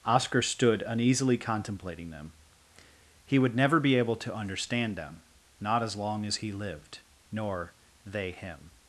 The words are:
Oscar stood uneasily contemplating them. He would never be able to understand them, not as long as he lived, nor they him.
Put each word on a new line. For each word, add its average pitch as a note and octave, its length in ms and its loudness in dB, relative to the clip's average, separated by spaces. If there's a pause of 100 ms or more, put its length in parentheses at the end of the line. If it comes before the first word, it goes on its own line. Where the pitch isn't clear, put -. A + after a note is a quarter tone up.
Oscar B2 360 4
stood A2 480 2
uneasily B2 500 4
contemplating F#2 720 -6
them. D#2 220 -14 (920)
He C#3 120 2
would B2+ 180 4
never C#3+ 240 4
be C#3 160 4
able A#2 220 4
to - 160 -8
understand G#2+ 640 -4
them, D#2 220 -12 (420)
not A2 240 0
as G2+ 120 -6
long G#2 300 -4
as G2+ 120 -4
he G#2+ 140 -6
lived, G2 480 -10 (320)
nor G2+ 420 -6 (320)
they F#2+ 260 -4
him. E2+ 400 -14 (160)